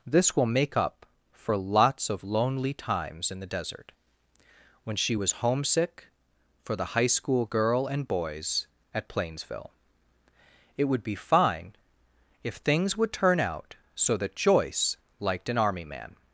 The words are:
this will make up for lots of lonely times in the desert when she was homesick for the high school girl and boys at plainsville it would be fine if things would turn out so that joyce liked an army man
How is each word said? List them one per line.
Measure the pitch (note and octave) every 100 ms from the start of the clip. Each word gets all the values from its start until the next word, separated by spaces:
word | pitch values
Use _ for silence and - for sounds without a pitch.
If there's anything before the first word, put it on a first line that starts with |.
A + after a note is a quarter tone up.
this | - D#3 -
will | -
make | A#2 A#2+ D3
up | B2 E2 _ - _ _
for | _ - G#2
lots | F#2+ G#2 B2 - -
of | G2+
lonely | G2 G#2+ B2+ C3+ C3+
times | C#3 - F#2+ D2+ D#2+ -
in | F#2+
the |
desert | F#2+ F#2 E2 - - _ _ _ _ _ _ _ _ _
when | -
she | G#2 -
was | A2 F#2+
homesick | - A#2 C3+ C#3+ - E3+ - - _ _ _ _ _
for | - G2+
the | F2 A#2
high | B2
school | - - B2+ A2+
girl | A2+ A2 B2 C3
and | C#3+ C3+
boys | F#2 D#2+ D2+ - - - _ _
at | A2+ -
plainsville | A2+ E2+ D#2+ - A1 - _ _ _ _ _ _ _ _ _ _ -
it | C#3
would | B2+
be | G#2+ G2+
fine | - E3+ D3+ E2 F2 _ _ _ _ _ _ _
if | A#2+ -
things | - D3+ F#3 G#3+
would | A3
turn | - F#3 F3+
out | G2+ D#2 - - _
so | - - G#2+
that | G2 -
joyce | G3 F3+ D2+ - - - _ _
liked | G2+ F#2 -
an | A#2+
army | G#2 F2+
man | D#2 C2+ A1 - _